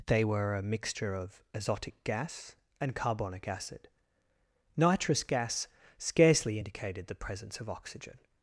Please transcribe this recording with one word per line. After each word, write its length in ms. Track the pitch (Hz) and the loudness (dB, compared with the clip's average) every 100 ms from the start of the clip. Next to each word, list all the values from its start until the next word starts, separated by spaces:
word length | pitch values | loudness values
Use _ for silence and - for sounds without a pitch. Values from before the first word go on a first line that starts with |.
| - | 4
They 180 | 113 | 4
were 300 | 110 104 101 | 4 2 0
a 80 | 101 | 0
mixture 500 | 101 110 - - 107 | -2 -2 -4 -4 -4
of 300 | 95 92 - _ | -4 -6 -12 _
azotic 500 | 110 101 104 - _ | -6 -2 -2 -4 _
gas 520 | - 107 156 - - - _ _ | -4 -2 -4 -10 -14 -20 _ _
and 160 | 139 | -4
carbonic 520 | 117 123 110 98 95 - | 0 -2 0 -4 -6 -6
acid. 400 | 92 - - - _ _ _ _ _ _ _ _ | -6 -8 -14 -18 _ _ _ _ _ _ _ _
Nitrous 480 | - 170 190 - 143 | 2 4 4 2 0
gas 440 | - 131 117 - - _ - _ | 2 -2 0 -4 -6 _ -20 _
scarcely 640 | - - 160 151 117 107 | -2 8 8 8 2 -4
indicated 500 | 98 - 101 95 90 | -6 -6 -8 -8 -10
the 80 | |
presence 440 | 101 - 101 104 - | -8 -6 -8 -8 -10
of 100 | 110 | -8
oxygen. 500 | 90 - 143 - - _ _ | -8 -10 -14 -16 -18 _ _